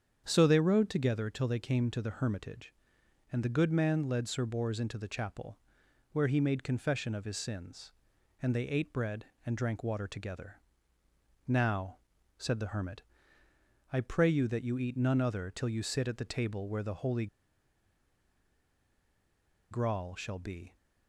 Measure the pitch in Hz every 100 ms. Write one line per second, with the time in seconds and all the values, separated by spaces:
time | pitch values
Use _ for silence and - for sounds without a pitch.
0 | _ _ - - 160 156 165 208 208 165
1 | 127 110 107 - 123 120 - 127 120 120
2 | 107 - 127 98 - 110 - _ _ _
3 | _ _ _ 123 120 123 165 160 156 156
4 | 139 123 120 - 120 117 117 110 117 110
5 | 104 - 104 - 104 104 _ _ _ _
6 | _ 151 143 143 143 135 - 123 - 135
7 | 117 104 104 101 - 98 87 - - _
8 | _ _ _ _ 127 120 131 143 156 131
9 | 110 107 - _ - 113 120 110 117 104
10 | 101 107 98 90 95 - _ _ _ _
11 | _ _ _ _ - 123 120 98 92 -
12 | _ _ _ _ - 113 104 107 92 -
13 | _ _ _ _ _ _ _ _ _ 131
14 | 120 - 170 151 120 117 120 123 123 127
15 | 127 131 123 107 92 - 123 110 104 -
16 | 120 113 113 - 113 104 101 107 107 101
17 | 131 120 110 _ _ _ _ _ _ _
18 | _ _ _ _ _ _ _ _ _ _
19 | _ _ _ _ _ _ _ 120 117 104
20 | 90 92 - 95 92 87 92 _ _ _